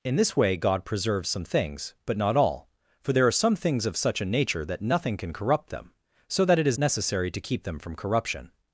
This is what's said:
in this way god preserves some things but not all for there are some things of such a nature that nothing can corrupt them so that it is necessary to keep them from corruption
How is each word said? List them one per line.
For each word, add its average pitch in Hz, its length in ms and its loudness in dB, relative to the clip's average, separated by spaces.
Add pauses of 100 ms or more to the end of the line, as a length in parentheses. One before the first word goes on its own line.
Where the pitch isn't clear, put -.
in 127 120 -2
this 220 200 2
way 98 220 4
god 95 260 0
preserves 101 460 -2
some 87 160 -4
things 78 480 -4 (140)
but 110 100 -2
not 107 180 0
all 95 320 2 (360)
for 139 100 -2
there 127 140 6
are 117 40 6
some 220 240 2
things 135 300 0
of 98 100 -2
such - 240 -2
a 104 60 -2
nature 95 400 0
that 87 160 -6
nothing 127 340 0
can 87 160 -6
corrupt 120 380 -2
them - 240 -10 (340)
so - 160 0
that 180 140 6
it 160 80 0
is 131 140 2
necessary 101 540 0
to 104 80 -8
keep - 240 -4
them 80 160 -8
from 82 160 -10
corruption 98 560 -4 (220)